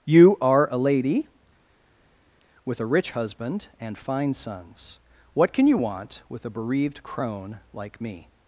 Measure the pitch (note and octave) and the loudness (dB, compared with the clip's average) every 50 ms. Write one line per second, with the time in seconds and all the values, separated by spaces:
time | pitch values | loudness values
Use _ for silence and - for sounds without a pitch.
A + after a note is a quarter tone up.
0 | _ - D3+ E3 E3+ F#3+ G3+ - C3 C3 C3 C#3 D3+ - B2+ B2 C3 C#3 C#3+ C3+ | _ 6 8 10 10 10 8 4 2 2 4 4 2 2 -2 -2 0 0 0 0
1 | B2 C3+ D#3+ C#4 D#4 _ _ _ _ _ _ _ _ _ _ _ _ _ _ _ | 0 0 -2 -2 -4 _ _ _ _ _ _ _ _ _ _ _ _ _ _ _
2 | _ _ _ _ _ _ _ _ _ _ _ _ _ C3 A#2+ - A2+ A2+ C3+ F3+ | _ _ _ _ _ _ _ _ _ _ _ _ _ -8 -6 -6 -4 0 0 -2
3 | F#3 - - A#2+ A#2 G#2 - - A#2 B2 F3 G#3 - - _ _ A2+ A2 G#2 - | -2 -2 -6 -6 -6 -6 -8 -10 -8 -8 -8 -8 -10 -14 _ _ -12 -12 -12 -10
4 | - - C3+ C3+ C#3+ C#3+ C3 - - A2+ G2+ F#2 F2 F2 - - - - - _ | -8 -6 -6 -4 -2 -4 -4 -6 -10 -12 -14 -14 -16 -20 -20 -20 -20 -20 -20 _
5 | _ _ _ _ _ _ _ C#3 E3+ F#3+ - - C4 D4 C#4 F#3+ B2 G#2+ G2 F#2 | _ _ _ _ _ _ _ 0 0 2 2 2 4 4 4 2 0 -4 -6 -8
6 | G#2 - - - _ _ B2 A#2 - A#2+ G2+ A2+ A2 A#2 C3 C#3 C#3+ D3 C#3+ - | -12 -14 -18 -20 _ _ -14 -12 -12 -10 -10 -8 -6 -4 -2 -2 -2 -4 -6 -10
7 | - - - - C3+ A#2 G#2+ G2 F#2+ G2 A2 G#2 - _ - G#2+ G2+ G#2 - - | -18 -12 -8 -8 -6 -6 -8 -10 -12 -14 -16 -16 -18 _ -14 -14 -14 -14 -12 -12
8 | A2+ A2+ G2 E2 D#2 _ _ _ _ | -12 -12 -12 -14 -18 _ _ _ _